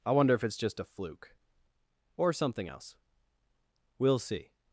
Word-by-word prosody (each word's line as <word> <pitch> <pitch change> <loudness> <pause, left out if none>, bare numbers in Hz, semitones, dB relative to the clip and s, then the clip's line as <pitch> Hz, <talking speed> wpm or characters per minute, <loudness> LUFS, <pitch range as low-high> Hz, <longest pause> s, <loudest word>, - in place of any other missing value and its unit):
"I 120 - +1
wonder 135 -1 +7
if 120 -1 +2
it's 110 -2 -2
just 110 -4 -3
a - - -5
fluke - - -12 0.8
or 175 -1 +3
something 120 - -2
else? 85 - -14 1.0
We'll 135 0 +4
see." 105 - -7
125 Hz, 150 wpm, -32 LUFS, 110-140 Hz, 1.0 s, wonder